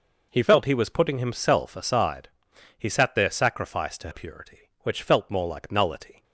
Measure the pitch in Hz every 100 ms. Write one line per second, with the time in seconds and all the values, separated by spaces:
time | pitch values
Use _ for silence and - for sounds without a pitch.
0 | _ _ _ 127 117 202 135 127 107 -
1 | 165 135 123 110 - 110 - 95 - 123
2 | 87 67 - _ _ - - _ 110 -
3 | 127 - 95 - 123 - 92 92 78 -
4 | 82 - 85 - - - _ _ - -
5 | - 135 - 98 85 76 - 101 92 73
6 | - - _